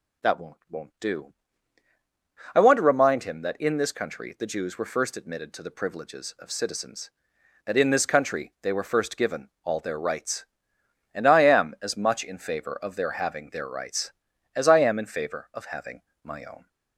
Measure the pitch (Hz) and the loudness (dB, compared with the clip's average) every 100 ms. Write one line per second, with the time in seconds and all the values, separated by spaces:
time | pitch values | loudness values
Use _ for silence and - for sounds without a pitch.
0 | _ _ 117 87 85 _ _ 80 76 _ | _ _ -2 -2 -6 _ _ -12 -12 _
1 | 107 85 71 _ _ _ _ _ _ _ | -6 -6 -8 _ _ _ _ _ _ _
2 | _ _ _ _ - - 226 262 156 131 | _ _ _ _ 0 6 6 8 4 6
3 | 135 135 101 80 85 - 151 151 143 - | 4 4 -6 -6 -8 -4 -4 -2 -4 -4
4 | 80 - 60 - 107 104 90 - 107 123 | -10 -10 -14 -10 -8 -4 -6 -6 -6 -2
5 | 127 - 85 82 78 - 85 - 95 85 | -4 -6 -10 -10 -10 -14 -16 -6 -6 -6
6 | 76 69 - - - - 117 - 64 - | -14 -14 -14 -16 -14 -6 -6 -6 -12 -16
7 | - _ _ _ _ _ - 117 139 135 | -18 _ _ _ _ _ 0 2 4 4
8 | - 143 - 82 69 _ 98 98 98 117 | 4 2 2 -8 -10 _ -4 -4 0 -2
9 | 104 - 117 78 67 _ 87 80 87 78 | -2 -2 -2 -2 -12 _ -6 -4 -4 -4
10 | 82 78 - - - _ _ _ _ _ | -2 -4 -6 -8 -10 _ _ _ _ _
11 | _ 101 127 160 143 123 80 - 101 - | _ 2 6 8 8 6 4 -6 -10 -2
12 | 107 113 - 92 - 78 - - 101 92 | 0 -2 -6 -10 -6 -6 -6 -10 -8 -4
13 | 85 - 87 78 73 80 67 65 65 - | -6 -4 -6 -6 -12 -10 -8 -10 -8 -8
14 | - _ _ _ _ 127 135 160 127 110 | -8 _ _ _ _ 0 6 6 6 0
15 | 107 82 73 76 - 113 - 73 67 62 | -4 -6 -6 -8 -12 -16 -12 -12 -12 -18
16 | _ _ 76 73 62 - _ _ _ | _ _ -14 -14 -14 -20 _ _ _